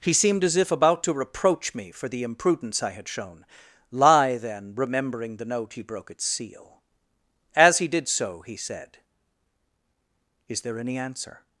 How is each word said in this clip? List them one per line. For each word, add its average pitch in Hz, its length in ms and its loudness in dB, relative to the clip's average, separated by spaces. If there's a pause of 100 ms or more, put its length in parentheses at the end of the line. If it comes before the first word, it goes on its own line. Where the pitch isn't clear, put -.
He 170 120 0
seemed 202 300 4
as 170 120 2
if 185 160 2
about 156 320 4
to 170 100 0
reproach 147 640 0
me 98 160 -10
for - 180 -10
the 123 140 -6
imprudence 117 580 -2
I 104 100 -4
had 98 160 -14
shown; 92 380 -12 (460)
lie 135 460 6
then, 104 380 -10
remembering 123 640 -4
the 113 80 -10
note, 117 280 -6
he 117 100 -12
broke 104 260 -12
its - 160 -10
seal. - 560 -8 (760)
As 170 220 8
he 175 100 0
did 151 220 -2
so 92 320 -4
he 110 160 -14
said," - 400 -12 (1500)
Is 110 120 -6
there 117 180 -6
any 127 180 -6
answer?" - 460 -10 (160)